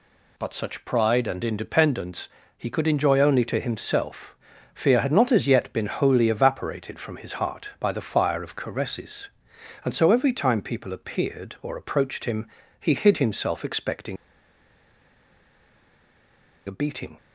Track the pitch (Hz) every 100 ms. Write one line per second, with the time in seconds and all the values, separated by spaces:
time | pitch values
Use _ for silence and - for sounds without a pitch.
0 | _ _ _ _ 107 - 113 - - 120
1 | 110 123 117 92 113 107 - - 156 113
2 | 90 90 - _ _ _ 117 - 156 147
3 | 143 135 147 135 117 113 127 110 - 135
4 | 76 - - _ _ - - - 143 120
5 | 117 160 254 233 123 131 - 117 104 -
6 | 139 127 113 107 131 - 82 87 - -
7 | - 92 95 - - - - - 104 98
8 | - - 92 85 87 - - 107 139 -
9 | - - - _ _ - - - 127 -
10 | 165 240 269 - 139 110 - 117 98 92
11 | - - 104 78 95 - - 82 - 147
12 | 135 - - 110 110 - _ _ - 143
13 | - 85 117 98 - 85 - - - -
14 | - 95 _ _ _ _ _ _ _ _
15 | _ _ _ _ _ _ _ _ _ _
16 | _ _ _ _ _ _ - 95 147 -
17 | 78 - _